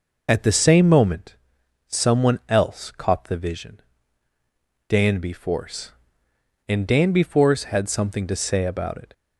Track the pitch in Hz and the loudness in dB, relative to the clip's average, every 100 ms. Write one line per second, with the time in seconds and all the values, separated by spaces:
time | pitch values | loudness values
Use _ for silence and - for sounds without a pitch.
0 | _ _ - 110 113 - - 165 180 156 | _ _ -2 0 2 2 4 6 6 6
1 | 101 80 - _ _ _ _ _ _ - | 4 -2 -10 _ _ _ _ _ _ -4
2 | 120 123 127 123 - 113 90 - - - | 0 2 2 -2 0 0 0 -6 -18 -8
3 | - 90 - 87 87 82 - - _ _ | -2 -2 -4 -6 -6 -10 -14 -20 _ _
4 | _ _ _ _ _ _ _ _ _ 104 | _ _ _ _ _ _ _ _ _ 2
5 | 104 98 87 90 - 82 - - - _ | 2 0 -6 -8 -6 -6 -6 -16 -18 _
6 | _ _ _ _ _ _ - 104 95 127 | _ _ _ _ _ _ -6 -4 0 0
7 | 180 180 165 147 139 139 - 101 98 - | 2 0 0 2 2 0 -2 -4 -4 -4
8 | 101 104 92 95 - 98 92 90 87 - | -4 -4 -6 -6 -4 -2 -2 -6 -8 -10
9 | - _ _ | -16 _ _